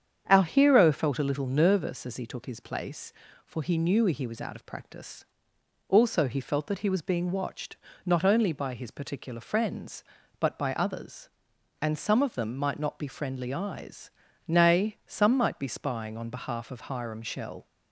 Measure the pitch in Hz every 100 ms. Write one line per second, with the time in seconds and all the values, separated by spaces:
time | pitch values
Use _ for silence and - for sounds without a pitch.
0 | _ _ - 190 175 - 285 262 170 143
1 | 151 131 139 139 131 135 170 202 139 -
2 | 127 123 120 123 - 117 - - 85 156
3 | - _ - - _ 160 147 165 165 208
4 | 220 139 123 113 110 107 - - - -
5 | - - _ _ _ _ _ _ _ 202
6 | 233 - 135 127 - 147 - 196 202 185
7 | - 175 175 190 185 - - - - -
8 | - 170 190 226 202 147 135 117 120 -
9 | 135 135 - 117 - 220 220 104 87 -
10 | _ _ _ _ 156 - 135 - 190 -
11 | - - - _ _ _ _ _ 151 151
12 | - 220 277 - 110 131 143 139 147 _
13 | 139 - 135 131 123 135 196 143 - -
14 | - _ _ _ - 170 170 175 214 -
15 | _ - 208 262 180 - 135 - 139 117
16 | 110 110 117 120 - 117 113 120 - 127
17 | 120 110 113 - 113 80 _ _ _